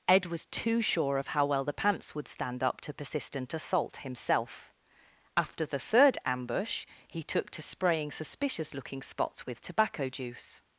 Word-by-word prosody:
Ed 185 0 +7
was 170 -2 -2
too 230 0 +1
sure 140 -10 +2
of 135 - -3
how 145 -2 +2
well 140 -1 +1
the 145 +2 -3
pants 205 +1 0
would 150 -1 -6
stand 125 +1 -1
up 130 - 0
to 150 - -1
persistent 140 -2 -2
assault 160 +2 0
himself. 130 -3 0 0.6
After 160 - 0
the 145 -2 -3
third 255 - +6
ambush, 125 - -2 0.2
he 165 - -6
took - - -1
to 160 - -3
spraying 160 -2 +2
suspicious 160 - 0
looking 135 0 -8
spots - - -3
with 125 -2 -7
tobacco 215 -11 +1
juice. 130 -2 -6
150 Hz, 165 wpm, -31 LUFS, 135-180 Hz, 0.6 s, Ed